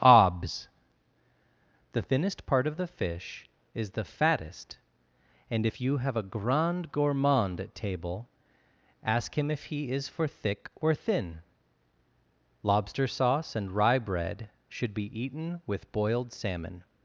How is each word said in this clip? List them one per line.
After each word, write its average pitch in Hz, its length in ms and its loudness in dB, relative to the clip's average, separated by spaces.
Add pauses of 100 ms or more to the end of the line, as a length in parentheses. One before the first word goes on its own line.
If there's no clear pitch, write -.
Obs. 90 640 6 (1300)
The 117 80 2
thinnest 139 480 -2
part 135 220 2
of 156 80 -6
the 180 100 -4
fish - 600 -6 (280)
is 107 160 -4
the 104 140 -4
fattest, - 760 -2 (720)
and 110 160 2
if 113 160 -2
you 135 160 0
have 127 180 -2
a 101 140 -2
"grand 151 640 -2
gourmand" 139 680 2
at 98 160 -8
table, 92 520 -4 (760)
ask 117 360 0
him 147 100 0
if 151 160 -4
he 147 260 -6
is 139 160 -4
for 160 200 -2
thick - 480 -4
or 156 180 0
thin. 107 480 -2 (1200)
Lobster 104 460 2
sauce 135 480 0
and 98 160 -2
rye 107 260 4
bread 98 520 -4 (180)
should 110 260 -4
be 104 120 -4 (120)
eaten 160 480 -6
with - 280 -4
boiled 117 360 0
salmon. 90 540 -6 (220)